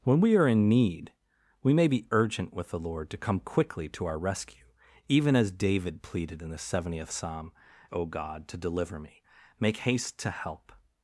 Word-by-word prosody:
When 130 +4 +5
we 220 +3 +7
are 170 -8 +7
in 110 -4 +5
need, 105 -9 +3 0.5
we 135 +2 +5
may 170 0 +7
be 125 -6 0
urgent 110 -4 +1
with 85 -1 -8
the 85 - -4
Lord 80 -2 -7
to - - -7
come 100 -4 -1
quickly 95 - -1
to 90 - -6
our 80 -1 -3
rescue, 90 -7 -5 0.4
even 145 -1 +5
as 115 -5 +4
David 90 -3 -1
pleaded 80 -3 -7
in 80 - -10
the 80 - -9
seventieth 85 -2 -5
Psalm, 80 -1 -6 0.4
"O 85 - -2
God, 75 -1 -8
to - - -10
deliver 85 -3 -4
me; 75 - -18 0.4
make 105 +3 0
haste 125 0 0
to - - -3
help - - -10
90 Hz, 190 wpm, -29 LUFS, 80-120 Hz, 0.5 s, we